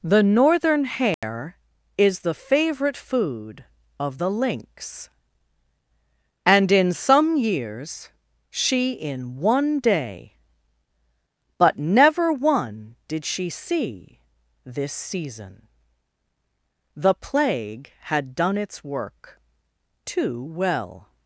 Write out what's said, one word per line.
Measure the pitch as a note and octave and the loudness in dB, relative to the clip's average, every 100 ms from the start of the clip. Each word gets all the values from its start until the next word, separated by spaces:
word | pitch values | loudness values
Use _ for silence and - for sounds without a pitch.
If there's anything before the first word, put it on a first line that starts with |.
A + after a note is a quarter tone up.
The | E3 G#3+ | 4 4
Northern | G3+ G#3+ C#4+ E4+ D#4+ D4+ | 6 6 4 4 2 0
Hare | C4+ - B3 F3 A2 A#2 D3 _ _ _ _ | -2 -2 -2 -2 -6 -8 -10 _ _ _ _
is | - G3+ F#3 | 2 2 2
the | E3+ | -4
favorite | D#3 - C#4+ D#4+ C4+ C#4+ C4+ | -6 0 2 2 0 -4 -4
food | - B3+ F3 A#2 A2 - - _ _ _ | -4 -2 -2 -4 -10 -16 -20 _ _ _
of | C#3+ C3+ | -6 -2
the | F3+ | -4
Lynx, | G#3 B3+ C3+ - - - - - _ _ _ _ _ _ _ _ _ _ _ _ _ - | -2 -2 -4 -10 -18 -18 -16 -20 _ _ _ _ _ _ _ _ _ _ _ _ _ 4
and | G3+ F#3+ | 4 6
in | G3 F3+ | 4 4
some | E3+ - C#4 D#4 D#4+ | 0 4 4 4 2
years | A3+ E3 A2+ A2 D3+ - - _ _ _ _ | 0 -2 -4 -8 -10 -14 -20 _ _ _ _
she | - - B3+ B3+ | -6 -2 0 -2
in | - D#3 C3 B2 B2+ | -4 -6 -6 -8 -2
one | F#3 C4 D4 D4 | 0 2 2 2
day, | G3+ F3+ A#2+ F#2+ - _ _ _ _ _ _ _ _ _ _ _ _ _ | 2 2 -2 -10 -16 _ _ _ _ _ _ _ _ _ _ _ _ _
but | F3 - | 4 4
never | D3+ G#3+ D4 D#4 E4 | 0 6 6 6 0
one | C#4+ C#4 B3+ A#2+ G#2+ G#2+ - - | 2 2 0 -2 -10 -16 -20 -8
did | D#3+ - | -8 -6
she | - F3+ | -6 -6
see | - - E4+ G3+ F#2+ - _ _ _ _ _ B2+ | -8 -4 -4 -4 -8 -18 _ _ _ _ _ -12
this | B2 C#3+ | -6 -6
season. | - - F#3+ D3 A2 F#2+ F#2 _ _ _ _ _ _ _ _ _ _ _ _ _ - | -8 -8 -8 -8 -12 -16 -18 _ _ _ _ _ _ _ _ _ _ _ _ _ 0
The | F#3 | 0
plague | F#3 - C#4+ C#4+ C#3 G#2+ A2+ C#3 _ | 0 -2 0 0 -2 -4 -10 -16 _
had | - D3+ C3+ B2+ | -4 -4 -2 -2
done | F3 G3+ | 0 0
its | G#3 - | -6 -10
work | C#3+ C#3 G2+ _ - _ _ _ _ _ _ _ - | -8 -6 -6 _ -20 _ _ _ _ _ _ _ -8
too | - A#3+ A#2+ | -4 -2 -4
well. | C#3 E3 F#3 C#3+ F#2 F#2 G2 _ | -8 -2 0 0 -4 -14 -20 _